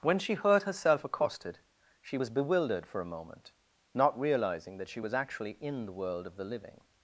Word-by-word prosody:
When 165 +5 +5
she 200 +3 0
heard 205 0 +6
herself 185 -7 +3
accosted - - -2 0.4
she 140 - -5
was 130 -2 -1
bewildered 140 - +1
for - - -5
a 85 - -6
moment, 80 -1 -12 0.4
not 135 -2 +5
realizing 95 - 0
that 95 - -9
she 115 - -8
was 110 +2 -4
actually 115 -5 -3
in 140 -7 -5
the 95 - -11
world 90 -2 -5
of 85 - -13
the 95 - -8
living. 120 +2 -10
130 Hz, 195 wpm, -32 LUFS, 95-150 Hz, 0.4 s, heard